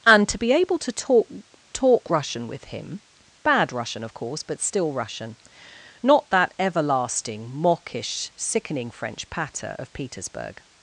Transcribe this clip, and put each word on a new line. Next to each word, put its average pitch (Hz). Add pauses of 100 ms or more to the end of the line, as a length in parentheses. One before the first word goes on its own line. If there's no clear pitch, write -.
And 208
to 202
be 233
able 349
to -
talk 233 (460)
talk 254
Russian 139
with -
him, 107 (420)
bad 220
Russian 117
of 113
course, 131
but 147
still 165
Russian, 113 (680)
not 247
that 185
everlasting, 131
mawkish, 151
sickening 131
French -
patter 127
of 127
Petersburg. - (180)